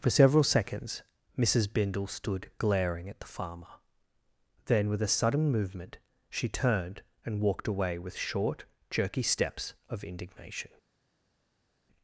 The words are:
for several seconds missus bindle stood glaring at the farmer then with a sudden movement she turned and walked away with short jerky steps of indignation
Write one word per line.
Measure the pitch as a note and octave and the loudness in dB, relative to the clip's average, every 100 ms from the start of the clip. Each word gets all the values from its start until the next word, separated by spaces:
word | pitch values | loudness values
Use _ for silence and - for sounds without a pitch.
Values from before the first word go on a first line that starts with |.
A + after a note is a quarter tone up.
for | B2+ | 2
several | - C#3 D3+ | 6 8 8
seconds | C#3+ A#2+ G2+ G#2 - - - _ _ - | 4 2 0 -6 -8 -10 -14 _ _ 0
missus | A#2+ A#2+ G#2 | 2 2 2
bindle | A2+ G2+ G2 G2 | 0 0 -2 -4
stood | - - F#2+ - _ | -6 -4 -4 -6 _
glaring | G#2+ G2 F2+ E2+ F2+ | 2 2 0 -2 -8
at | - | -12
the | - | -12
farmer | - F2 E2+ E2+ - _ _ _ _ _ _ _ _ | -8 -8 -8 -14 -20 _ _ _ _ _ _ _ _
then | - A2+ G#2 | 0 2 2
with | G#2 | 0
a | A2 | 0
sudden | - A#2 C#3+ D#3 | 2 2 2 2
movement | A#2 F#2+ F#2+ F2 - _ _ _ | 2 0 -6 -12 -16 _ _ _
she | - A2+ | -4 -4
turned | - B2+ G#2 F2 G2+ _ _ - | 0 2 2 -2 -10 _ _ -6
and | G#2 | 0
walked | G#2 F#2+ - | 0 0 -2
away | G2 F#2 F2 | 0 0 -2
with | F2+ - | -6 -8
short | - G2+ A2 D3+ - _ _ | -4 0 -2 -4 -14 _ _
jerky | - G2 - | -2 -2 -2
steps | A#2+ - E2+ - - - _ | -2 0 0 -2 -12 -12 _
of | G#2 | -8
indignation | G2 F2+ F#2 - - - - - _ _ _ _ _ _ _ _ _ _ _ _ | -8 -10 -12 -14 -12 -12 -12 -18 _ _ _ _ _ _ _ _ _ _ _ _